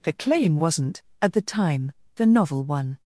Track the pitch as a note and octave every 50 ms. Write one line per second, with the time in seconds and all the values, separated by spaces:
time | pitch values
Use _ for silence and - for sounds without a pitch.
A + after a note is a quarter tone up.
0 | - D#3+ D3+ - - C4 D#4 E4+ C4+ F3 D3+ D3+ D#3+ E3 D#3+ - C3+ C3+ F3+ -
1 | _ - - _ - G3 - G#3+ G3+ - - G#3+ G3 E3 C#3+ C3+ C3 C#3 - _
2 | - - _ - A3+ A3 A3+ A#3 F#3+ C#3+ C#3 C3+ C3+ C#3 D3 C#3 C3+ C3 C3+ -
3 | _ _